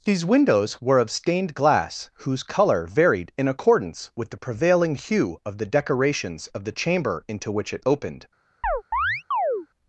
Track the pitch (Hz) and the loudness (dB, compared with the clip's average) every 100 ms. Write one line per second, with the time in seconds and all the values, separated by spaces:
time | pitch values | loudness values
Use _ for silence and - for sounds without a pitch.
0 | - 196 170 262 285 107 104 - 120 131 | 0 0 4 4 6 4 2 -4 2 4
1 | 113 - - 180 190 139 147 117 82 - | 4 -2 -2 0 -2 2 4 4 0 -10
2 | - _ 139 131 - - 196 98 85 107 | -16 _ -6 -6 -4 2 2 2 0 2
3 | 170 104 87 - 135 131 - 220 92 - | 4 2 -4 -2 -2 2 2 4 0 -10
4 | - - 113 110 - 110 165 180 170 139 | -12 -8 -8 -8 -10 0 2 4 2 -2
5 | - 214 107 80 107 101 104 143 143 127 | -2 0 0 -4 -10 -6 0 0 0 0
6 | 139 143 98 80 - 107 101 - 165 180 | 0 0 -6 -10 -10 -8 -8 -6 -2 -2
7 | 131 85 - 104 113 104 98 95 127 143 | -2 -4 -6 -8 -4 -4 -4 -4 -2 -2
8 | 92 69 - _ _ _ 855 554 _ 960 | -4 -12 -20 _ _ _ -6 -6 _ -4
9 | 1077 1077 _ 1017 659 440 320 _ | -2 -4 _ -4 -2 -4 -8 _